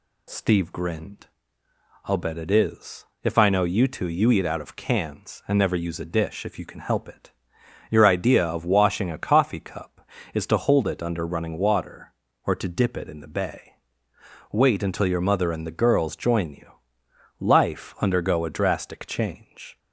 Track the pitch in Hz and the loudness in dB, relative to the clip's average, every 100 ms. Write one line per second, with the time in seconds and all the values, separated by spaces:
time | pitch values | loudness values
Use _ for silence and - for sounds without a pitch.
0 | _ _ - - - 104 85 - 87 82 | _ _ -16 -6 2 2 2 -4 -6 -6
1 | 82 101 - _ _ _ _ _ _ _ | -10 -16 -20 _ _ _ _ _ _ _
2 | - 95 92 80 82 104 92 - - - | -4 -2 -2 -6 0 2 2 -4 -18 -18
3 | _ _ 113 120 104 95 90 95 131 - | _ _ 0 4 4 4 2 2 0 0
4 | 90 85 113 107 82 80 76 - - 117 | -4 2 2 2 0 -4 -6 -12 -2 -2
5 | 80 73 - - - 101 95 87 85 80 | -2 -10 -18 -16 -2 2 2 0 -4 -6
6 | 78 110 101 - - - 85 87 - 113 | -2 -2 -2 -6 -12 -10 -12 -12 -2 -2
7 | - - - _ _ _ - - - 110 | -2 -20 -20 _ _ _ -20 -20 0 6
8 | 107 92 104 120 85 82 85 98 104 - | 6 6 2 2 2 -2 2 4 4 2
9 | 92 80 - 151 - 82 - - - _ | -6 -6 2 2 2 -8 -10 -14 -16 _
10 | _ - - 110 - 101 - 143 95 78 | _ -20 -8 -6 0 0 4 2 2 -4
11 | 85 85 85 85 82 82 101 101 - - | -4 -4 -4 -4 -4 -2 0 0 -2 -16
12 | - _ _ _ - 95 90 87 120 - | -20 _ _ _ -4 -2 -2 0 -2 -2
13 | - 78 78 92 92 - - _ _ _ | -10 -12 -8 -6 -6 -8 -20 _ _ _
14 | _ _ - - _ 104 131 98 98 - | _ _ -20 -20 _ 2 2 2 -2 0
15 | 95 90 92 98 87 82 80 82 120 101 | 0 2 2 2 0 -2 -8 0 2 2
16 | 80 - 123 117 82 71 - _ _ _ | 0 -2 0 0 0 -8 -20 _ _ _
17 | _ _ _ _ 98 151 101 76 - - | _ _ _ _ 2 4 4 -4 -14 -4
18 | 101 92 85 85 82 76 98 82 - - | 0 2 2 0 -2 0 0 0 -6 -14
19 | - - 107 - - - - - _ | -10 -4 -4 -6 -20 -20 -20 -20 _